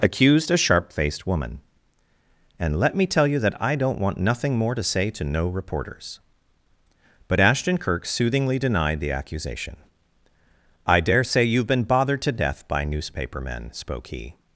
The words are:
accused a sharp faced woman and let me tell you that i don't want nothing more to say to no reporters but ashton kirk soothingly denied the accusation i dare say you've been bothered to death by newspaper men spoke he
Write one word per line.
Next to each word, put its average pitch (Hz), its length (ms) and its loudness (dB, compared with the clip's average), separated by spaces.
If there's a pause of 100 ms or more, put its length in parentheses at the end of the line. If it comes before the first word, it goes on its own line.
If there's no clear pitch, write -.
accused 143 500 4
a 175 60 4
sharp - 340 2
faced - 360 -2
woman 65 340 -2 (960)
and 78 200 0
let 135 160 2
me 190 120 2
tell 151 200 2
you 143 120 0
that 107 220 0
i 127 140 -2
don't 131 240 -2
want 98 180 -2
nothing 120 400 0
more 113 180 0
to 117 80 -4
say 98 280 0
to - 120 -8
no 80 240 0
reporters - 720 -8 (1080)
but 92 120 2
ashton 127 380 4
kirk 87 280 -2
soothingly 131 540 0
denied 82 400 0
the 73 120 -2
accusation 69 680 -8 (1080)
i 87 140 6
dare 92 240 4
say 120 200 2
you've 120 240 2
been 127 160 0
bothered 131 400 0
to 151 80 0
death 76 360 -4
by 73 160 -2
newspaper 73 560 -6
men 60 340 -8
spoke - 340 -10
he 64 280 -12 (200)